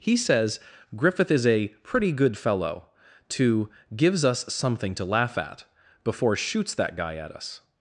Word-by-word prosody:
He 230 +2 +3
says 110 - +2 0.4
Griffith 180 - +2
is 145 -6 +3
a 110 -3 +4 0.2
pretty 210 -8 +1
good 135 -6 +2
fellow 100 -2 -2 0.4
to 110 -4 +1 0.3
gives 175 - +4
us 125 -1 +1
something 110 -7 -2
to 95 - -5
laugh 115 +6 0
at - - -6 0.4
before - - +1
shoots 215 -1 -1
that - - -2
guy 85 -3 -5
at 80 -1 -10
us. - - -11
120 Hz, 160 wpm, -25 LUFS, 105-175 Hz, 0.4 s, a